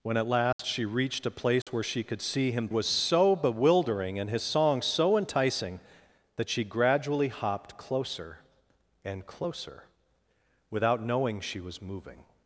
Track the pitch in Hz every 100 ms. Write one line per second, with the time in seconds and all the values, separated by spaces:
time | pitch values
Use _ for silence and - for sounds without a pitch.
0 | 113 113 113 123 120 127 - - 107 117
1 | 135 - 123 - 123 127 - 120 107 120
2 | 110 110 - 139 131 120 110 110 104 -
3 | - 175 196 185 143 113 143 180 135 101
4 | 92 98 104 113 - 156 156 131 - -
5 | 170 214 196 139 131 - 92 92 - -
6 | _ _ _ - 117 - 104 110 123 139
7 | 139 147 139 - 110 101 - - - 131
8 | 135 - 82 85 _ _ _ _ _ _
9 | 98 95 92 - 175 - - 69 - _
10 | _ _ _ _ _ _ _ 110 113 120
11 | 113 123 131 104 - 98 90 87 95 98
12 | - 82 - _